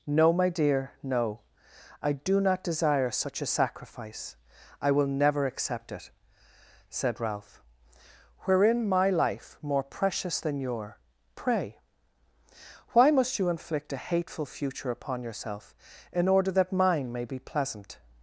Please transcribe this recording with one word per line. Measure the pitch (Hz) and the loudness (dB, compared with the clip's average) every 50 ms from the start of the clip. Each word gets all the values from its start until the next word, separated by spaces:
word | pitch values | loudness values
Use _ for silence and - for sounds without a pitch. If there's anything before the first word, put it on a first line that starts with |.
| _ | _
"No, | 147 147 151 160 165 170 | 0 4 6 6 6 6
my | 180 180 185 | 4 2 0
dear, | 175 170 151 147 139 135 135 - - _ - | 2 2 2 2 2 2 -2 -4 -12 _ -4
no; | 135 131 123 120 110 107 113 _ _ _ _ _ - - - - - - - | -2 0 0 0 0 -2 -6 _ _ _ _ _ -20 -20 -20 -20 -20 -16 -4
I | - 147 147 | -2 -2 -2
do | 139 _ 190 190 202 | -2 _ 0 0 2
not | 196 190 185 180 - | 2 2 0 0 -2
desire | 180 165 - 165 151 147 139 131 123 | -6 -2 0 2 2 2 2 0 0
such | - - - 143 - - | -2 -4 -6 -6 -6 -6
a | 147 | -6
sacrifice; | - - - 139 120 - - 123 - - - 113 110 110 - - - - _ _ _ - - - - - _ | -4 0 0 0 0 -2 -12 -16 -14 -12 -12 -12 -10 -10 -12 -14 -14 -16 _ _ _ -20 -20 -20 -20 -12 _
I | - 143 | 0 2
will | 139 143 143 | 2 2 2
never | 139 139 135 143 147 143 147 139 | 2 2 2 2 2 2 2 -2
accept | 131 - - - - 127 117 - - | -2 -2 -6 -6 -4 -6 -6 -6 -10
it," | 107 - - - _ _ _ _ _ _ - - - - - - - - - _ | -10 -10 -10 -16 _ _ _ _ _ _ -20 -20 -20 -20 -20 -20 -20 -20 -20 _
said | - - - 123 120 - | -8 -4 -2 -2 -2 -2
Ralph. | 117 110 104 104 - - - - _ - _ _ _ - - - - - - - - _ _ _ - | -4 -4 -4 -6 -10 -16 -20 -20 _ -20 _ _ _ -20 -20 -20 -20 -20 -20 -20 -20 _ _ _ 0
"Wherein | - 190 185 202 220 233 240 233 202 | 2 4 6 6 4 4 2 0 2
my | 190 185 190 196 | 2 2 4 4
life | 190 165 139 117 98 - - - - - | 4 4 2 2 0 -4 -10 -20 -16 -10
more | - 147 143 139 135 | -4 0 0 0 -2
precious | - - - 196 196 - - - 139 - - | -4 -4 0 0 0 0 -2 -6 -4 -6 -4
than | - 156 143 139 | -4 -2 -2 -2
your, | 135 127 120 113 107 104 - _ _ _ _ _ _ _ _ | -2 -4 -4 -4 -6 -10 -12 _ _ _ _ _ _ _ _
pray? | - - 254 240 196 135 101 - _ _ _ _ _ _ _ _ _ _ _ _ _ _ _ - - - - - - _ _ - | -6 -2 -2 0 0 -2 -6 -10 _ _ _ _ _ _ _ _ _ _ _ _ _ _ _ -20 -20 -20 -20 -20 -20 _ _ 4
Why | 233 254 294 | 6 6 6
must | 302 269 247 - - - | 6 4 2 0 -2 -2
you | 190 175 | 0 0
inflict | 170 160 - - 165 147 - - | 0 -4 -4 -4 -4 -4 -4 -6
a | 143 | -8
hateful | 127 - - 170 170 175 - - - 147 | -8 -4 -2 -2 -2 -2 -4 -6 -8 -8
future | - - - 147 135 - - - 131 | -8 -6 -4 -4 -4 -4 -4 -6 -6
upon | 117 - - - 131 123 | -6 -6 -6 -6 -6 -6
yourself | 123 117 107 - - 117 104 107 - - _ _ - - - - - - - | -6 -8 -10 -8 -8 -8 -8 -10 -12 -20 _ _ -20 -20 -20 -20 -20 -4 -2
in | 175 175 185 | 0 2 4
order | 190 190 185 190 175 | 4 4 2 2 2
that | 190 180 - | 2 0 2
mine | 190 185 185 185 175 151 131 120 | 0 2 2 2 2 0 -2 -4
may | 120 123 123 | -4 -6 -6
be | 117 131 131 | -6 -8 -10
pleasant? | _ - - 151 139 - - 104 98 - - - - - - - | _ -4 -4 -4 -2 -2 -6 -12 -12 -14 -18 -20 -20 -20 -20 -20